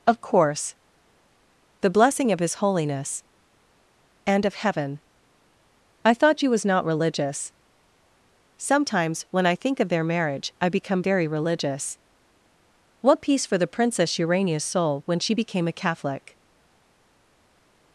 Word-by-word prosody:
"Of 235 0 +5
course: 155 -7 +1 1.1
the 200 - +3
blessing 240 +4 +4
of 185 - 0
his 170 -1 0
holiness... 155 -9 -2 1.0
and 200 +1 +2
of 200 -2 -1
Heaven." 155 -9 -3 1.0
"I 225 +1 +6
thought 305 +4 +4
you 275 - +3
was 225 -4 +1
not 185 -3 +2
religious?" 160 -2 -2 1.1
"Sometimes, 175 - 0
when 185 0 +1
I 175 - +5
think 260 +9 -3
of 235 - +1
their 170 -2 +1
marriage, 160 -4 -2
I 180 - +2
become 190 -1 -2
very 190 -4 +1
religious. 155 -3 -3 1.0
What 290 +6 +5
peace 275 -3 +1
for 195 - 0
the 175 - +1
Princess 230 -4 0
Urania's 175 -2 0
soul 155 -7 -1
when 170 -1 -1
she 220 +5 +1
became 210 -7 -2
a 165 - -3
Catholic! 165 -6 -5
180 Hz, 130 wpm, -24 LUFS, 160-215 Hz, 1.1 s, I